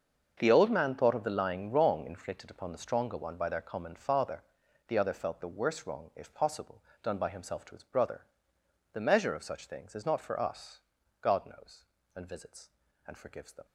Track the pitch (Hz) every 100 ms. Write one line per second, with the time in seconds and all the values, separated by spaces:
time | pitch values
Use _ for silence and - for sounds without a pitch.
0 | _ _ _ _ 117 123 220 208 143 131
1 | 120 120 107 98 95 90 104 135 156 80
2 | 76 85 - - - - 90 82 - 120
3 | 120 85 82 87 85 82 - 95 85 87
4 | - 139 127 80 _ _ _ _ _ 110
5 | 98 90 90 80 87 92 131 160 - 71
6 | 80 - - - 156 - - - _ _
7 | 113 98 90 92 - 78 - - - 131
8 | 113 - _ _ _ _ _ _ _ 110
9 | 117 214 160 76 - - - 69 92 107
10 | 160 156 - 110 107 - - - _ _
11 | _ _ 120 95 - - - - _ _
12 | _ 92 90 87 - - - _ _ _
13 | - 76 - - 71 - -